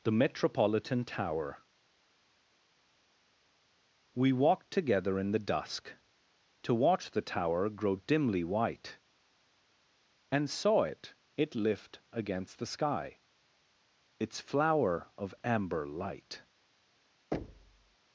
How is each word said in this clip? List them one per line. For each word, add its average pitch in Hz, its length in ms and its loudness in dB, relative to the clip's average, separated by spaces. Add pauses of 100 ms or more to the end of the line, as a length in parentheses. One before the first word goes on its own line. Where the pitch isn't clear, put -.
The 110 80 2
Metropolitan 120 920 2
Tower 80 560 -4 (2500)
We 131 180 4
walked 143 380 2
together 98 480 2
in 98 120 0
the 107 140 0
dusk - 480 -4 (720)
To 131 100 0
watch 147 380 2
the 107 100 0
tower 90 480 0
grow 101 280 0 (100)
dimly 131 360 2
white, 95 540 -4 (1300)
And 143 180 2
saw 202 360 2
it - 280 -10 (240)
it 151 160 0
lift 107 460 -2 (120)
against 98 460 -6
the 117 80 -8
sky 110 540 -4 (1000)
Its - 200 -6
flower 143 680 2 (100)
of 101 240 -6
amber 92 420 -2
light. 78 560 -10 (1700)